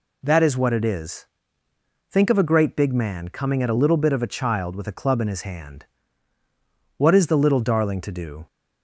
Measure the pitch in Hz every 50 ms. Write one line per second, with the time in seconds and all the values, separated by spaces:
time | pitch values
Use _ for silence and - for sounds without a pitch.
0 | _ _ _ _ - 139 151 165 165 156 127 127 127 123 117 113 107 113 101 85
1 | 80 80 - - - _ _ _ _ _ _ _ _ _ _ _ _ _ _ _
2 | _ _ - 190 202 - 226 196 180 151 160 160 160 139 - - 143 139 123 123
3 | 113 104 92 87 87 85 - - 139 135 139 131 127 117 113 117 139 151 170 151
4 | 147 151 139 123 120 110 - - 135 120 110 98 90 90 92 98 95 107 98 -
5 | - 135 135 117 110 104 98 92 - 98 90 85 78 71 69 69 - _ _ _
6 | _ _ _ _ _ _ _ _ _ _ _ _ _ _ _ _ _ _ _ _
7 | 135 156 180 196 175 - 160 143 143 151 139 127 113 123 113 110 107 101 98 95
8 | - 104 90 90 85 78 71 78 80 _ _ _ _ _ _ _